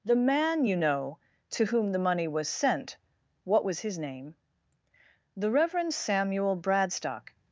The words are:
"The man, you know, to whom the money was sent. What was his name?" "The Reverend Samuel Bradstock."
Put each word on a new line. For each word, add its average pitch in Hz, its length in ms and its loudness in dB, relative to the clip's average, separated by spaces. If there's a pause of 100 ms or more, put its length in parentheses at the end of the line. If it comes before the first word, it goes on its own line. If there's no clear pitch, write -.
"The 233 120 4
man, 285 500 2
you 190 140 2
know, 147 420 0 (320)
to - 160 0
whom 214 260 0
the 185 60 0
money 180 300 0
was 156 200 -2
sent. - 500 -2 (460)
What 196 200 2
was 185 160 -4
his 196 180 -6
name?" 139 380 -8 (1000)
"The 208 140 -2
Reverend 339 420 2
Samuel 196 640 0
Bradstock." 185 800 -2 (180)